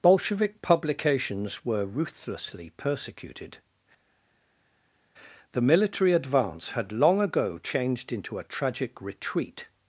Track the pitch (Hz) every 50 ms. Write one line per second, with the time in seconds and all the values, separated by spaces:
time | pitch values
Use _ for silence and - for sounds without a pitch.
0 | - 175 190 190 - - 208 196 214 202 - _ - - 170 151 156 151 143 -
1 | - 151 143 131 - - 101 98 104 98 - - _ 123 110 104 101 98 101 135
2 | 160 - - - - 123 98 - - - - 90 85 82 _ - - 143 143 131
3 | - - - - - 78 - - - - - - _ _ _ _ _ _ _ _
4 | _ _ _ _ _ _ _ _ _ _ _ _ _ _ _ _ _ _ _ _
5 | _ _ _ - - - - - _ _ - 127 120 127 156 185 214 202 - -
6 | 190 180 175 165 135 135 135 135 113 92 80 82 - - - 123 104 95 107 110
7 | 139 165 190 202 208 180 - 156 117 98 85 82 - - - 135 123 127 127 120
8 | - - 123 107 92 - 110 95 90 _ - - 147 131 123 - 135 113 _ -
9 | 98 101 95 _ - - - 180 123 - _ - - - _ _ _